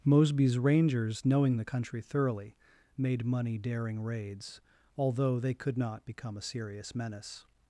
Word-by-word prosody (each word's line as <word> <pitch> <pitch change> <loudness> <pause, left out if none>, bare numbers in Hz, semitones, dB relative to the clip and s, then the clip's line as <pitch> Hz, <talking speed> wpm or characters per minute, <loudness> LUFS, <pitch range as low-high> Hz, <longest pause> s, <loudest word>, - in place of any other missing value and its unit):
Mosby's 140 -3 +6
rangers 125 -6 +3
knowing 135 -2 +5
the 110 - -4
country 120 +1 -5
thoroughly 110 -4 -2 0.4
made 130 -3 0
money 120 -2 -1
daring 115 -1 -4
raids, 110 -2 -8 0.4
although 130 -2 +1
they 130 +1 -1
could 130 +1 -4
not 115 -3 -3
become 115 -2 -10
a 105 - -11
serious 105 -2 -8
menace. 110 -4 -8
120 Hz, 140 wpm, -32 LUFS, 110-130 Hz, 0.4 s, Mosby's